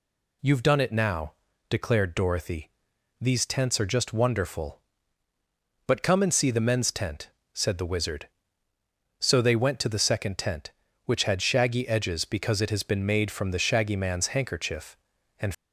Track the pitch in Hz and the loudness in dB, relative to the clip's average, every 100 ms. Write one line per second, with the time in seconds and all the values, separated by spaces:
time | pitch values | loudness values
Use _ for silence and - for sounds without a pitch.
0 | _ _ _ _ 131 139 147 147 127 110 | _ _ _ _ 0 2 4 2 2 2
1 | 110 85 78 _ _ _ _ 113 - 113 | 0 0 -6 _ _ _ _ -6 2 2
2 | 95 82 92 87 - 82 - _ _ _ | 2 0 0 0 -4 -8 -10 _ _ _
3 | _ _ 123 123 - - 127 - 101 123 | _ _ 0 0 0 -2 -2 0 0 0
4 | - 110 123 107 87 - 73 - _ _ | 0 0 2 2 -2 -4 -8 -10 _ _
5 | _ _ _ _ _ _ _ _ - 127 | _ _ _ _ _ _ _ _ -2 0
6 | - 190 196 - 139 113 113 123 120 - | 4 4 4 2 2 2 2 2 0 -2
7 | 90 73 - _ _ - - 90 87 90 | -6 -6 -16 _ _ -4 -2 -2 -2 -2
8 | 82 73 - _ _ _ _ _ _ _ | -2 -6 -12 _ _ _ _ _ _ _
9 | _ _ - 131 117 117 131 135 117 107 | _ _ 2 4 4 4 2 0 -4 0
10 | - 113 107 92 - 78 - _ _ _ | 0 0 -2 -4 -6 -6 -10 _ _ _
11 | - 120 - 95 - 131 123 120 123 113 | -4 -2 0 0 2 2 2 0 0 -2
12 | 95 85 - 104 - 101 107 104 - 101 | 0 -4 -4 -4 0 0 0 -2 -2 -2
13 | 98 107 104 - 98 90 - 117 107 98 | 2 2 0 -2 -4 -2 0 0 0 -2
14 | 92 90 - 139 127 85 - 78 - - | -2 -2 -2 -2 -4 -6 -6 -8 -12 -20
15 | _ _ _ _ 104 - _ | _ _ _ _ -6 -6 _